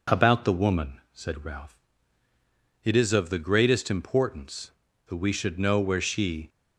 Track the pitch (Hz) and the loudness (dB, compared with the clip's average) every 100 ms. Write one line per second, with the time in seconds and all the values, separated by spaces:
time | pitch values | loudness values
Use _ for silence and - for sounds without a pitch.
0 | - 92 117 120 107 87 104 87 71 65 | 0 4 4 4 0 0 0 0 -4 -10
1 | _ - - 76 76 73 73 _ _ _ | _ -12 -10 -8 -10 -14 -16 _ _ _
2 | _ _ _ _ _ _ _ _ 110 117 | _ _ _ _ _ _ _ _ 2 2
3 | 110 107 85 90 80 104 123 123 - 95 | 4 2 0 -6 0 4 4 2 0 -6
4 | - 131 131 - 69 - - _ _ _ | 0 0 0 -6 -14 -16 -16 _ _ _
5 | _ 90 101 98 101 85 98 104 95 92 | _ -4 -2 -2 -4 -2 0 2 2 -2
6 | - - 98 80 78 _ _ | -2 -2 -4 -4 -10 _ _